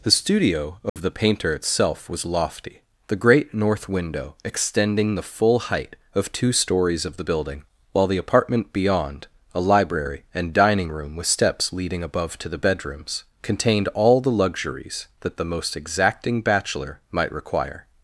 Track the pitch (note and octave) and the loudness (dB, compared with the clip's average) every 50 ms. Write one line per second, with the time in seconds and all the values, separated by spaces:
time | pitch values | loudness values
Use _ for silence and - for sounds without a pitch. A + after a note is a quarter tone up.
0 | - A2+ - - - - G3+ G#3+ F3+ G#2 E2+ D2+ D2 D2+ F2 - - G#2+ _ - | 4 2 2 2 2 2 2 4 4 2 2 0 -4 -6 -10 -8 -8 -8 _ -4
1 | E2 F#2 - - A2+ A2 G#2+ - - E2 D#2 C#2+ - - - - G#2+ E2+ D2 - | -6 -6 -2 2 2 2 2 2 0 -4 -4 -2 -4 -4 0 2 0 0 0 -6
2 | - - E2+ E2 - F2+ E2+ E2+ E2 D2+ - - - - - - _ _ _ _ | -8 -8 -8 -6 -4 -2 0 0 0 -2 -4 -12 -16 -16 -16 -16 _ _ _ _
3 | _ - A2 F#2 A2+ A#2+ B2 D3 C#3 - - G#2+ G#2+ G#2+ G#2+ G2+ - - F#2+ F#2 | _ -6 -4 4 6 6 6 6 4 0 -4 0 0 0 0 -2 -4 -4 -4 -4
4 | F2 E2 D2+ C#2+ C2+ C#2+ - _ _ - - - - - - A2+ G#2 G#2 G#2 G#2+ | -4 -4 -6 -8 -8 -10 -14 _ _ -8 -6 -4 -6 0 2 2 2 2 2 2
5 | G#2+ G#2+ G#2 F2+ - - - - A2+ A2+ A#2+ A#2+ - - F#2+ D#2 B1+ - - _ | 2 2 0 -2 -4 -8 -2 2 4 4 4 4 0 -2 -4 -4 -4 -8 -16 _
6 | _ _ _ G2 F#2+ - - - B2 B2 B2 - - - F#2+ F#2 F2+ F2 E2+ D#2+ | _ _ _ -4 -4 -2 -4 -2 0 0 2 0 0 2 2 2 2 2 0 -2
7 | - F2 - - F2 E2+ E2+ D#2 D2+ D#2 D2+ D2+ - _ _ _ _ _ _ F#2+ | -4 -8 -8 -6 -4 -2 -2 -2 -2 -6 -8 -10 -14 _ _ _ _ _ _ 2
8 | F#2+ F#2 G2 F#2 - - - B2+ - - B2 A#2 - - - G2+ F#2+ G2 F#2+ F2+ | 2 2 2 -2 0 4 4 4 4 4 -2 -2 -2 -2 -2 0 2 2 2 0
9 | D2+ C#2+ C#2+ D2+ - - _ _ _ _ - F2+ F2+ F#2+ G2+ G2+ F#2+ D#2+ E2+ D#2+ | 0 -4 -8 -14 -18 -20 _ _ _ _ -4 -2 2 4 4 4 4 2 -2 -4
10 | C#2+ C#2 C#2 - _ _ - F2+ F2+ E2 D2+ G2+ G2 G#2+ G#2 G2 F2+ E2 D#2 D#2 | -4 -4 -8 -10 _ _ -6 -4 -4 0 4 4 4 6 4 0 -2 -4 -6 -8
11 | D2 C#2+ D2+ E2+ F2 - - - A#2 F#2 - - - - - F#2 F2+ F2 F#2 F2 | -8 -8 -8 -6 -2 -2 0 2 2 2 2 0 -6 -4 -4 -4 -4 -4 -4 -6
12 | E2+ D#2+ - F2 E2+ E2 - - - E2 D#2+ D#2 - G2 F#2+ F#2 - - C#2+ D2+ | -6 -4 -4 -4 -4 -4 -6 -12 -10 -10 -6 0 0 0 0 0 -4 -10 -12 -12
13 | D2 - - - - _ _ _ - - A2 - - A#2+ A2 G#2 G2 F#2 - G#2 | -10 -10 -10 -10 -10 _ _ _ -4 -4 -2 0 2 2 2 2 0 -2 0 4
14 | G#2+ A#2 B2 C3 B2+ C3+ A#2+ G2+ F#2+ F#2 - - - D2+ B1+ C2 B1+ - - - | 6 6 6 6 4 2 2 2 2 0 0 -4 -8 -6 -8 -8 -12 -12 -12 -12
15 | - _ _ _ - - - - E2+ E2 E2+ E2 - - - D#2 D#2 - - F#2 | -12 _ _ _ -8 -8 -6 -4 -6 -4 -4 -4 -6 -6 -8 -8 -10 -6 0 2
16 | F#2 F#2+ - - - A#2+ A#2+ A#2 A2+ A2 G#2 G2 - - - - C2+ C#2 C2+ - | 2 2 2 0 -4 -2 -2 0 0 2 0 0 0 -4 -8 -8 -8 -8 -12 -16
17 | _ _ - E2+ D#2+ - - D2 - - - D#2 C2 C#2 - - - _ _ _ | _ _ -2 -2 -2 -2 -4 -10 -8 -4 -2 -2 -2 -4 -8 -16 -18 _ _ _